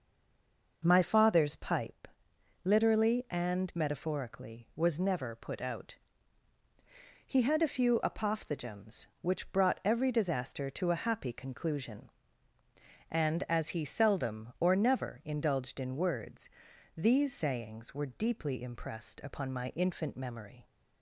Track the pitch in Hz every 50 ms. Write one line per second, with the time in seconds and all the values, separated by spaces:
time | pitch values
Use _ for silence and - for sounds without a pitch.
0 | _ _ _ _ _ _ _ _ _ _ _ _ _ _ _ _ - 170 180 185
1 | 175 - - 214 220 220 180 170 151 147 - - - - 180 139 117 - - _
2 | - - _ _ _ _ _ _ _ _ _ _ _ 185 202 214 220 226 220 214
3 | 220 226 240 247 - _ - 175 175 180 180 185 185 175 - 175 156 143 147 -
4 | - 160 151 143 127 113 - - 127 117 113 120 117 _ _ - 165 170 147 151
5 | 185 196 190 156 135 117 113 - - - 127 - - 127 120 104 - - - _
6 | _ _ _ _ _ _ _ _ _ _ _ _ _ _ _ _ _ _ - -
7 | - - - - _ _ - 269 226 254 311 311 330 277 - - 247 240 240 226
8 | - - - - 220 202 214 208 - - 139 - - 117 104 101 98 113 - -
9 | - _ _ _ - 170 185 - - - - 196 190 185 - - - 202 233 233
10 | 262 262 220 233 202 170 - 127 127 - - - 139 135 - - 185 170 170 160
11 | - 233 226 - - 127 117 - - 135 127 - - 165 151 143 127 - 107 104
12 | 127 113 _ _ _ _ _ _ _ _ _ _ _ _ _ - - - - -
13 | - _ - 165 160 156 160 170 - - 170 165 156 - - 170 151 - - -
14 | 220 214 202 170 135 113 107 110 110 117 - _ - 180 185 196 214 247 269 220
15 | - 113 117 135 _ 160 151 151 139 151 139 135 127 - - - 131 127 131 139
16 | 180 185 139 117 104 107 113 - - - _ - - - - - - _ _ 165
17 | 160 226 247 277 285 269 - - - 147 131 120 113 110 110 113 120 - - 143
18 | 147 135 - _ 214 233 233 _ - 147 131 - 120 123 120 - - 139 113 113
19 | - - - - - 135 - - 139 131 131 123 123 127 - - 180 185 - -
20 | 160 143 - 127 131 123 117 117 107 101 - 120 - _ _ _ _ _ _ _